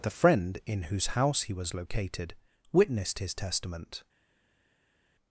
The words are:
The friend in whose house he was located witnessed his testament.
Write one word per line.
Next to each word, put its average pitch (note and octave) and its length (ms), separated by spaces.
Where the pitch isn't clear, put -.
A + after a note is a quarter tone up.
The A2 60
friend G2+ 560
in G2+ 180
whose F#2+ 240
house C#3 360
he G2 100
was F2+ 220
located F2+ 580
witnessed C#3+ 480
his F#2+ 160
testament. F2 680